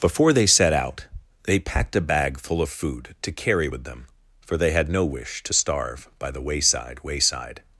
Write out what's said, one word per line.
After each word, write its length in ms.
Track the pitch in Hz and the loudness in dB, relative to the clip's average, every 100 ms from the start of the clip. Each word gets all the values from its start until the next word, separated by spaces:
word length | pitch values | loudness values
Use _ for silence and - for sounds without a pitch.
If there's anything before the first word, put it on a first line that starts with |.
Before 320 | 87 - 156 | 2 6 6
they 140 | 135 101 | 6 6
set 260 | - 85 | 6 6
out 320 | 76 64 - - - _ _ | 4 0 -8 -14 -16 _ _
they 160 | - 98 | 0 0
packed 360 | - - 127 | 0 -2 0
a 60 | 104 | 0
bag 380 | 78 76 69 65 | 0 0 0 -4
full 200 | - 85 | -4 -2
of 120 | 76 | -2
food 420 | - 78 62 - - | -2 -6 -6 -12 -10
to 100 | - | -10
carry 380 | - - 95 76 | -4 0 0 0
with 160 | 64 | -4
them, 240 | 62 60 62 _ _ _ | -10 -14 -18 _ _ _
for 180 | - 80 | -6 0
they 140 | 85 | 2
had 160 | 82 76 | 2 2
no 180 | 92 | 2
wish 380 | 85 67 58 - | 0 -2 -10 -12
to 100 | - | 0
starve 600 | - - 71 60 60 - _ | 0 0 -2 -4 -10 -18 _
by 120 | 67 | -8
the 120 | 65 | -6
wayside 580 | 67 76 - 60 60 60 | -4 0 0 0 -8 -14
wayside. 600 | 73 71 - 65 60 58 _ | -8 -2 -2 -2 -12 -16 _